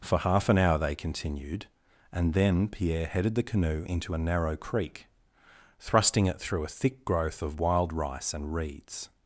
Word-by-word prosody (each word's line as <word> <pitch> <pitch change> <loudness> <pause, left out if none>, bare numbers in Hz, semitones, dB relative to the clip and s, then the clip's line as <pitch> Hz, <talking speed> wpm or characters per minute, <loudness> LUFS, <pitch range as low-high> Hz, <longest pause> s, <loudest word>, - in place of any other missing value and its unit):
For - - +1
half 100 +2 +2
an 100 - +7
hour 90 -4 +5
they 75 -2 -1
continued, 75 -2 -6 0.4
and 85 -2 0
then 95 +1 +4
Pierre 85 -6 -2
headed 95 +7 -1
the 120 - +2
canoe 85 -8 -1
into 90 -1 -4
a 80 - -3
narrow 80 -1 0
creek, - - -5 0.7
thrusting 110 -2 +5
it 90 - -2
through 90 -6 -3
a 75 - -8
thick 130 0 -2
growth 80 -4 -1
of 75 +1 -6
wild 90 0 +2
rice 70 -4 -3
and 75 +1 -6
reeds. 75 -3 -7
85 Hz, 175 wpm, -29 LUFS, 80-95 Hz, 0.7 s, an